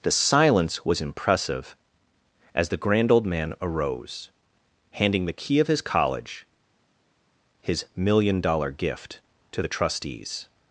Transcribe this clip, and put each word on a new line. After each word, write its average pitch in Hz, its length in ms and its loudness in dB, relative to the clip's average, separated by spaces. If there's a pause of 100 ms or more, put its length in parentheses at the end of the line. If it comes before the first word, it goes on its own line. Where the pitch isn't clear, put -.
The 110 80 2
silence 139 720 2
was 85 160 2
impressive 71 720 -2 (760)
as 85 160 0
the 87 80 -2
grand 110 340 2
old 117 140 6
man 82 360 -2
arose, 73 680 -6 (640)
handing 101 340 2
the 85 80 -2
key - 260 0
of 151 80 2
his 156 140 0
college, 65 680 -2 (1120)
his - 240 -4 (100)
million 101 460 2
dollar 80 300 0
gift, 69 480 -8 (320)
to - 120 -4
the 78 80 -4
trustees. - 800 -6 (240)